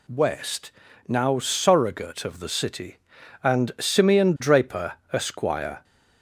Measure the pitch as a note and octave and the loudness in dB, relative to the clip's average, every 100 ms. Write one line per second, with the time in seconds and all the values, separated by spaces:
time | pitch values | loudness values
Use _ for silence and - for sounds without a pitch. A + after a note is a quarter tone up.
0 | - B2 C#3+ C#2 - - - _ - - | -10 0 0 0 -8 -10 -12 _ -20 -20
1 | - A#2+ B2+ C3 - - - F3+ A2+ F2 | -4 0 0 0 -2 0 4 4 4 -4
2 | E2+ - - F2 F2 - A2 - F2+ - | -12 -8 -10 -8 -8 -4 -6 -6 -14 -16
3 | _ - - - C3+ B2+ A#2+ - - - | _ -20 -20 -2 0 2 0 -4 0 4
4 | F#3+ G3 F#3+ D#3+ C3+ C#3+ B2 F2+ E2+ - | 4 4 4 0 4 4 4 -6 -8 -10
5 | _ - - - F#2 D2+ D2 D2 _ _ | _ -6 -6 -4 -4 -4 -6 -10 _ _
6 | _ _ | _ _